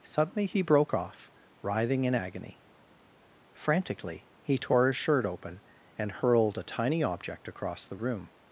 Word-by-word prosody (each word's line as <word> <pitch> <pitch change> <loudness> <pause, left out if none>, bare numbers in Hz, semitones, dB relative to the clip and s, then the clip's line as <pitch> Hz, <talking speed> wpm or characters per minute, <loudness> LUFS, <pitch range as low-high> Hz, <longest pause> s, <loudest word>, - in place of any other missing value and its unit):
Suddenly 185 +7 +1
he 195 0 +1
broke 150 -4 +4
off, - - -4 0.3
writhing 115 +6 0
in 125 0 +2
agony. 95 -7 -5 0.9
Frantically 160 +5 -2
he 140 -3 +1
tore 125 0 +4
his 135 -1 +1
shirt 145 -3 +3
open 90 +1 -7 0.4
and 105 -2 -3
hurled 115 0 +3
a - - -4
tiny 150 +8 0
object 90 -11 -5
across - - -2
the 95 - -11
room. 110 -6 -5
125 Hz, 150 wpm, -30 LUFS, 105-150 Hz, 0.9 s, broke